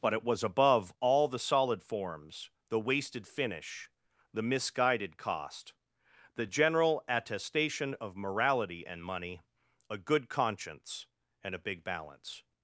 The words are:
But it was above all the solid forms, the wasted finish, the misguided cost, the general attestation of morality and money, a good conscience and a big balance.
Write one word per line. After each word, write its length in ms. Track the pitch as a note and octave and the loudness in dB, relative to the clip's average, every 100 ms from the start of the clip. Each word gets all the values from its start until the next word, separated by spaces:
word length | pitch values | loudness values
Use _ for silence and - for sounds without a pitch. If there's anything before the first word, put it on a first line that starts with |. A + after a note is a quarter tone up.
But 120 | A#2 | 2
it 100 | A2 | 2
was 200 | A#2 A2 | 0 0
above 500 | A2 F#2 C3+ A#2+ F2+ - | 2 6 8 6 2 -2
all 280 | B2 C#3 D3 | 4 4 4
the 120 | B2 | 0
solid 420 | - C#3 C3+ G#2 | 2 4 4 0
forms, 680 | - A2 F#2 D#2+ D#2 - - _ _ | -2 -4 -4 -8 -12 -16 -16 _ _
the 100 | A2+ | -2
wasted 480 | G#2+ C#3 C3+ A#2+ G2 | 0 -2 -2 -10 -10
finish, 640 | - B2+ E2 - - - _ _ _ _ | -4 -4 -4 -10 -12 -14 _ _ _ _
the 80 | G#2+ | -4
misguided 760 | A2+ C3 - - B2+ A#2+ G2 - | 0 0 -2 2 2 2 -4 -6
cost, 560 | A2 E2 C#2+ - - _ _ _ _ _ - | -4 -4 -6 -12 -18 _ _ _ _ _ -14
the 120 | - A2+ | -8 -4
general 580 | - D#3 D#3+ E3 D#3 - | 2 4 6 4 2 0
attestation 880 | A#2+ - G#2 - D#3 D#3 - C#3 - | -2 -2 -6 -2 0 0 -2 -4 -4
of 200 | G#2+ F#2 | -8 -6
morality 680 | G2 G2 B2+ C3 G2 F2 - | -4 2 4 2 0 -6 -12
and 180 | E2+ | -10
money, 380 | F2 F#2 F2 F2+ _ _ _ _ _ | -8 -8 -8 -12 _ _ _ _ _
a 80 | G#2 | -10
good 320 | F2+ D3+ B2 | 0 0 2
conscience 760 | - A#2 G#2 E2+ D2+ - - - _ _ _ | 0 0 0 -10 -12 -12 -14 -14 _ _ _
and 100 | G2 | -8
a 60 | F2+ | -6
big 240 | G2+ F2+ | -6 -6
balance. 600 | F2 F2 D2+ C#2+ - - _ _ | -6 -6 -8 -16 -16 -16 _ _